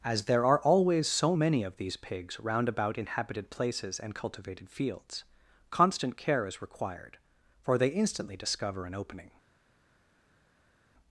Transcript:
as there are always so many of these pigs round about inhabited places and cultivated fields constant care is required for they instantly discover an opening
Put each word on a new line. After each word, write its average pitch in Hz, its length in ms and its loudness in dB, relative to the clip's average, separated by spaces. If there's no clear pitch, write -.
as 113 220 -2
there 120 220 6
are 143 160 8
always 170 460 6
so 170 280 2
many 156 300 2
of 95 140 -8
these 92 200 -6
pigs - 420 -10
round 113 300 0
about 110 300 -2
inhabited 107 500 -6
places 117 500 -4
and 107 160 -10
cultivated 98 560 -10
fields - 540 -6
constant 165 460 2
care 131 280 -2
is 92 160 -12
required - 560 -10
for 127 160 2
they 127 100 4
instantly 143 480 -2
discover 95 500 -6
an 90 80 -8
opening 95 380 -10